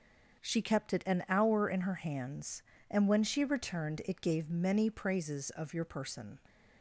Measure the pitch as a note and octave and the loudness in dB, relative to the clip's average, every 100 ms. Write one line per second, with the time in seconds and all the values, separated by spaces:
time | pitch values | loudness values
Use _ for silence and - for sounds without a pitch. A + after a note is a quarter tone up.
0 | _ - - - - A#3 - G#3+ - F#3 | _ -20 -20 -14 -2 -2 2 2 2 -2
1 | - F#3 - F#3+ A3 G#3+ G#3 F#3+ F#3 F3+ | 2 0 2 4 4 4 2 0 -2 -2
2 | E3 C#3+ B2+ D3+ - - - - - G#3 | -4 -4 -4 -8 -10 -12 -16 -20 -2 2
3 | G3+ G#3 G#3+ C#4+ C#4 C#4 - E3+ D3+ D#3 | 6 4 4 0 0 0 -2 -4 -2 -4
4 | - F#3 F3 D#3+ D#3 E3+ F#3 G3+ A3 - | -4 -2 0 0 0 0 2 2 2 0
5 | G3 F#3+ D3+ C#3+ C#3 - D#3 E3+ D#3+ D3 | -2 -2 -2 -6 -6 -8 -6 -4 -4 -6
6 | - - G#2+ - - - - - | -8 -10 -12 -16 -20 -20 -20 -20